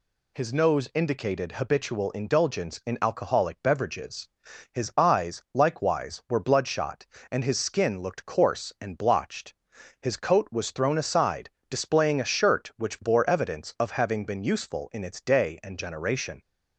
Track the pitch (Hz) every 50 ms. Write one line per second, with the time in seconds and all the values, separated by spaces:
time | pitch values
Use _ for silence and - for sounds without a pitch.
0 | _ _ _ _ _ _ _ - 127 113 123 151 160 165 151 143 127 - _ 156
1 | 170 147 139 - - 107 92 87 90 85 - - 131 - 147 139 - - 123 104
2 | 98 98 - 104 107 104 147 156 170 143 - 101 87 82 - - _ 120 120 -
3 | 107 110 110 - 117 - 120 117 95 85 82 _ - 127 143 135 120 82 - -
4 | 76 71 - - - _ _ _ _ - - - - _ _ 127 113 117 _ -
5 | 160 175 143 98 87 87 85 - _ _ - 123 147 170 - - 104 92 82 67
6 | 64 73 85 - _ _ 120 110 90 127 135 135 131 - - - 80 76 - _
7 | - _ _ - - - - 131 123 135 127 - - - - 196 190 135 101 92
8 | 90 92 - - _ - - - 170 98 - - - - - _ - 98 87 -
9 | 104 117 113 82 69 _ - - - - _ _ _ _ _ - - - _ _
10 | - 131 110 - - - 180 202 214 - - 117 104 - - - 131 139 151 160
11 | 147 - - 175 147 101 80 64 57 - _ _ _ _ - - - _ 156 156
12 | 156 151 147 139 120 - - - - 202 123 - _ - _ - 113 107 - -
13 | - 113 113 117 117 - 170 165 127 92 82 78 - - - _ 117 - - -
14 | 123 104 110 107 101 - 101 98 98 139 214 - - - - 76 73 - - 107
15 | 95 87 - - _ - 135 131 104 82 80 - - 98 95 90 92 87 82 78
16 | 80 98 127 131 - - 78 69 _ _ _ _ _ _ _